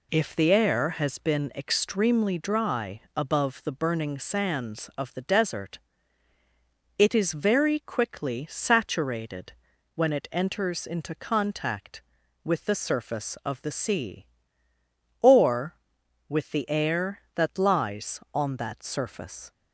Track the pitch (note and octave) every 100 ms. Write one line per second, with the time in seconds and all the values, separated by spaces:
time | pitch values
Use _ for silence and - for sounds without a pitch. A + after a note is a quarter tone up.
0 | _ D#3+ D3+ - D#3+ G3+ G#3+ A#2 D3 -
1 | C#3+ - - D3 C#3+ - - - - F#3+
2 | A3+ A#3+ G#3 F3 F#3+ A3 A3 B2 G2+ G#2
3 | _ - C#3+ D3+ C#3 - - C3+ E3 E3+
4 | D3 C#3 - G3+ G3 D3 A#2 G#2+ - -
5 | C3 - B2+ G3 A3 G#2+ G2 - _ _
6 | _ _ _ _ _ _ _ _ _ -
7 | G3+ A3+ F#3+ D3+ G3 B3+ D4+ D4+ - -
8 | A#3 - C#3+ A#2+ D#3+ - - A3+ - -
9 | C#3 A#2 A2+ F#2 - - _ _ _ -
10 | D#3+ D3 - F3 F#3+ - F#3 E3+ - E3+
11 | - D#3+ - A3 G#3 - B2+ G#2+ - -
12 | _ _ _ _ D#3 E3 - G#3 - C3
13 | - A2 - - - C#3 D3+ - - G3
14 | A2 F#2 - _ _ _ _ _ _ _
15 | _ _ B3 C4+ D3 A#2+ D3+ _ _ _
16 | _ _ _ D3 - D3+ C3 D3+ D#3 E3+
17 | F#3+ G3+ _ - E3 - G3 F3 A2 G#2
18 | - - - C#3+ C#3+ C3 A2+ - - -
19 | B2 - F2+ - - _ _